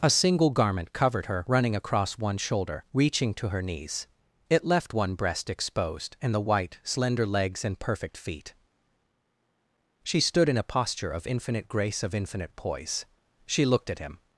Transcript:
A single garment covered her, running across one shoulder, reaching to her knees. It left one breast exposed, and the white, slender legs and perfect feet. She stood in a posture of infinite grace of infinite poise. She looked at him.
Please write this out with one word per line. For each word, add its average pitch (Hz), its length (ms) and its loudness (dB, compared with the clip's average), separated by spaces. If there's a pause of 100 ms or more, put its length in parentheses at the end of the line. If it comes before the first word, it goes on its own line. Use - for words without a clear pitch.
A 156 60 6
single 165 400 4
garment 104 440 2
covered 120 340 0
her, 92 200 -2
running 123 280 2
across 101 420 0
one 101 220 -2
shoulder, 85 520 -2
reaching 135 440 2
to 110 140 -4
her 92 120 -2
knees. 80 460 -6 (420)
It 160 160 4
left 170 300 0
one 98 220 0
breast 90 340 -2
exposed, 82 720 -4
and 123 120 0
the 104 140 0
white, 101 380 0
slender 123 420 0
legs 98 380 0
and 95 120 -2
perfect - 400 -4
feet. - 360 -10 (1500)
She 170 160 2
stood 170 260 4
in 135 100 4
a 107 60 2
posture - 480 -2
of 82 160 -6
infinite 120 400 -2
grace 104 340 -2
of 110 140 -4
infinite 95 400 -4
poise. 76 520 -6 (380)
She - 200 2
looked 127 260 2
at 87 80 -6
him. 76 200 -12 (180)